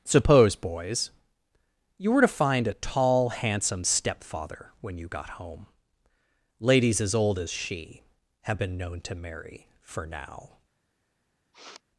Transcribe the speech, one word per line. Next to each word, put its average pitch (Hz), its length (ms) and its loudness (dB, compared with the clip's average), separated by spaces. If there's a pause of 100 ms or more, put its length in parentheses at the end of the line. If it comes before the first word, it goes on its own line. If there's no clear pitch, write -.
Suppose, 131 520 6
boys, 87 560 -8 (840)
you 196 140 -2
were 277 100 6
to 247 60 8
find 131 400 2
a 101 60 -2
tall, 127 560 2
handsome 104 540 -2
stepfather - 880 -6 (100)
when 92 160 -10
you 85 100 -10
got 73 240 -10
home? 87 360 -14 (920)
Ladies 120 400 4
as 104 160 0
old 104 240 2
as 85 120 -6
she - 520 -10 (380)
have 107 180 -4
been 92 200 -4
known 87 240 -8
to - 140 -12
marry 85 520 -14 (140)
for - 260 -10
now." - 520 -14 (1400)